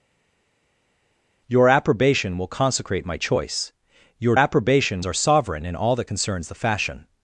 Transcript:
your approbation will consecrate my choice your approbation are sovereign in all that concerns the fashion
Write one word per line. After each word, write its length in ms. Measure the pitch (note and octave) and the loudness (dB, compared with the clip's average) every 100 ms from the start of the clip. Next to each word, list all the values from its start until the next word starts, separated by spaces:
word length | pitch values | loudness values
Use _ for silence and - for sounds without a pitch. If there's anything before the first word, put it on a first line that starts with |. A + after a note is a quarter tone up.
| _ _ _ _ _ _ _ _ _ _ _ _ _ _ _ | _ _ _ _ _ _ _ _ _ _ _ _ _ _ _
your 220 | B2 B2 | 4 6
approbation 720 | C#3 - A2+ C3+ C3+ G2+ F2+ | 6 2 2 2 2 -2 -6
will 80 | F#2 | -8
consecrate 580 | - C3+ - - F#2 | -2 -2 -2 -4 -6
my 140 | E2+ D#2 | -4 -6
choice 520 | - B2 - - - _ _ _ _ _ | -2 -2 -2 -8 -10 _ _ _ _ _
your 180 | A#2 A#2+ | 2 4
approbation 720 | D3 D#3 A2 C#3 - F#2+ | 4 2 4 2 2 -4
are 80 | F#2 | -4
sovereign 520 | F2+ - D3+ A2 D#2 | -2 2 2 0 -8
in 100 | E2+ | -8
all 220 | F2 A2 B2 | -4 -2 -2
that 100 | |
concerns 440 | - G2+ - F#2 E2 | -4 -6 -4 -6 -8
the 60 | |
fashion 520 | - A#2 G#2+ - C2 - _ | -6 -4 -2 -4 -8 -20 _